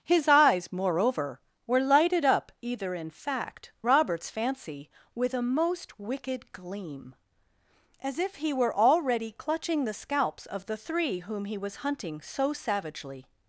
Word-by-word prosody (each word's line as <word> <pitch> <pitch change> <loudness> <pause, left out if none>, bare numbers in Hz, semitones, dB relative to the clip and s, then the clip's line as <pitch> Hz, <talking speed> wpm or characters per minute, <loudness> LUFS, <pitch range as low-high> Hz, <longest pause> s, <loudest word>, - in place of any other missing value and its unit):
His 340 -3 +3
eyes, 290 -12 +7
moreover, 180 - 0 0.3
were 250 +2 +4
lighted 295 +5 +5
up 270 - +3
either 235 -6 -4
in 160 -2 -7
fact 260 - -6
Robert's 250 - +3
fancy 220 - -5 0.2
with 250 +2 -1
a 250 - -1
most 320 +3 -1
wicked 255 +3 -6
gleam, 175 -8 -10 0.9
as 270 +1 -5
if 385 +3 -2
he 310 -1 -2
were 250 -3 +1
already 240 -1 +4
clutching 310 +4 -2
the 215 -3 -2
scalps 285 +5 -2
of 195 -1 -8
the 220 0 -4
three 320 - -2
whom 200 +2 -6
he 210 0 -5
was 200 0 -7
hunting 190 - -5
so 275 - -2
savagely. 155 - -5
240 Hz, 145 wpm, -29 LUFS, 190-285 Hz, 0.9 s, eyes